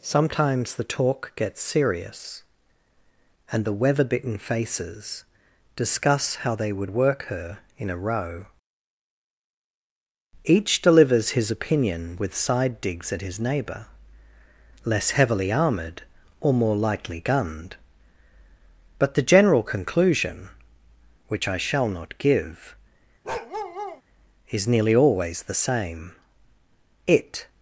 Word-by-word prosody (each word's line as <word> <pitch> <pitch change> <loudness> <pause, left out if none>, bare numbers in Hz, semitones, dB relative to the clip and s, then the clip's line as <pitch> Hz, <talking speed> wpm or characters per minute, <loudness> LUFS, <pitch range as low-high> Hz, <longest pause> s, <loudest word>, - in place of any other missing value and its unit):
Sometimes 145 -5 0
the - - -4
talk 130 0 -2
gets - - -4
serious, - - -2 1.1
and 110 -1 -1
the 105 -2 -3
weather 140 +3 +3
bitten 125 -4 -4
faces 110 -2 -5 0.5
discuss 145 0 +1
how 120 -3 -2
they 105 -2 -4
would 100 -1 -6
'work 130 +6 +1
her 85 0 -9 0.2
in 100 - -7
a 90 - -5
row.' 95 -3 -5 2.0
Each 185 +6 +4
delivers 150 -10 +6
his 115 -4 0
opinion 100 - -2
with 100 0 -5
side 125 -3 +1
digs 90 -3 -5
at - - -5
his 95 +2 -8
neighbour, 135 +4 -4 1.0
less 110 -3 +2
heavily 115 -9 +2
armoured 105 - -1 0.4
or 145 -3 +2
more 115 -4 +2
lightly 105 -5 -3
gunned, 90 - -3 1.2
but 140 0 +1
the 145 - +3
general 185 - +7
conclusion 100 - 0 0.8
(which - - -3
I - - -2
shall 130 -5 0
not 85 -4 -9
give) 485 - -1 1.7
is 105 -4 -2
nearly 110 -2 +3
always 95 - +3
the - - 0
same. 90 -9 -2 0.9
It - - +1
115 Hz, 110 wpm, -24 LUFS, 95-135 Hz, 2.0 s, general